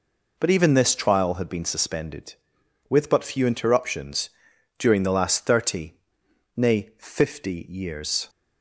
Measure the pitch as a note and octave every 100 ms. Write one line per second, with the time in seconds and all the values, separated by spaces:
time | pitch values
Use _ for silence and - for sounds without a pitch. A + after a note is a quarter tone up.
0 | _ _ _ _ D#3+ F#3 E3+ C3+ A#2+ -
1 | - G2 F2+ F2+ F2 F2 E2+ - - E2
2 | D#2 D2 - - _ _ _ _ _ C#3
3 | D3 D3 - C3 B2 A#2 A2+ B2 - -
4 | C#2+ C#2+ - _ _ _ _ _ A#2+ G#2
5 | F#2+ F#2+ F#2 - - A#2 - F#2 D#2 _
6 | _ _ _ _ _ - A#2+ A2 G2+ _
7 | - - C#3+ - G2 F2 - F#2 F#2 D2+
8 | D2+ - - _ _ _